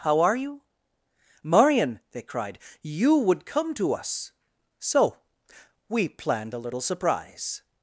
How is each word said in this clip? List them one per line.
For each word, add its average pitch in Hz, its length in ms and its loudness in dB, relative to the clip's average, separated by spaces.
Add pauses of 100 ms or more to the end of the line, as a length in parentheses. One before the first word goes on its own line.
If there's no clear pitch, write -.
"How 151 160 2
are 185 160 2
you, 285 260 -8 (800)
Marian?" 202 560 4 (120)
they 120 120 -10
cried. 104 340 -6 (240)
"You 196 360 2
would 185 280 2
come 320 300 -4
to 165 180 -2
us, - 400 -8 (480)
so 226 380 2 (720)
we 214 180 0
planned 113 480 -4
a 120 40 -8
little 120 220 -6
surprise." 147 800 -4 (200)